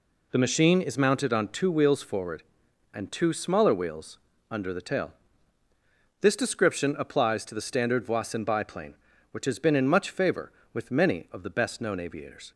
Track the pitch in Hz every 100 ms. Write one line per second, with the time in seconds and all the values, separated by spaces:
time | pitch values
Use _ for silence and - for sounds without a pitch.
0 | _ _ _ 127 123 - 160 180 - 131
1 | 135 135 135 113 104 - 190 156 147 139
2 | - 101 87 80 _ _ _ _ _ 107
3 | 95 - 170 151 - 190 208 98 87 78
4 | - - _ _ _ 113 92 90 - 135
5 | 80 - _ _ _ _ _ _ _ _
6 | _ _ 202 - 254 - 175 - 139 147
7 | 139 147 117 107 - 107 - 131 120 123
8 | 123 113 107 117 107 107 101 90 73 -
9 | _ _ _ - - 120 165 147 131 185
10 | - - 185 127 73 _ _ 117 - 127
11 | 180 90 - 104 92 104 110 - 113 95
12 | 87 82 69 62 -